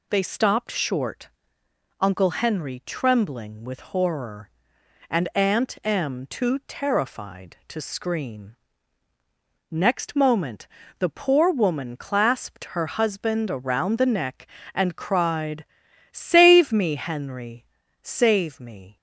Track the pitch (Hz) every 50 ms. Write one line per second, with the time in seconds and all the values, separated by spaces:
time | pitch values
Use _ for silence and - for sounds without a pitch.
0 | _ _ - 196 185 - - - 226 202 202 240 _ - - - - - 202 156
1 | 131 113 - _ - - _ _ _ _ _ _ _ _ _ _ _ _ _ _
2 | 190 196 190 - 196 180 - - - 233 214 185 156 135 127 127 _ - - -
3 | - 254 254 247 214 156 135 120 107 107 107 107 113 123 131 - - - - 185
4 | 185 175 165 143 127 110 104 104 107 _ _ _ _ _ _ _ _ _ _ _
5 | - _ - 170 180 - _ 196 196 196 202 226 262 - - - - 214 214 190
6 | 160 143 127 127 131 - - - 254 240 262 277 _ - - - 277 285 254 180
7 | 131 - - - 104 101 92 92 95 85 - _ _ _ - 160 - - - -
8 | - 175 175 160 143 120 110 104 101 101 117 _ _ _ _ _ _ _ _ _
9 | _ _ _ _ _ _ _ _ _ _ _ _ _ _ 165 160 175 202 - -
10 | - - - 285 277 262 240 208 160 127 107 - - _ - - - - _ _
11 | 185 160 _ - - - 269 294 330 370 339 254 220 185 165 143 131 120 120 -
12 | - - 202 202 208 233 262 - - - _ _ - - - 175 165 147 - -
13 | 226 220 196 196 - 226 220 220 220 202 156 127 131 131 127 127 156 196 226 214
14 | 262 262 233 180 143 131 - _ - _ - - - - _ - 190 180 165 -
15 | - - 196 180 170 165 165 156 156 151 156 151 - _ _ _ _ _ _ _
16 | _ _ _ - - - - 339 349 349 349 349 311 - 226 214 185 165 147 135
17 | - - 160 147 143 135 127 127 120 117 117 117 _ _ _ _ _ _ _ _
18 | _ - - - 247 226 214 196 175 156 - - 127 117 113 98 92 101 107 _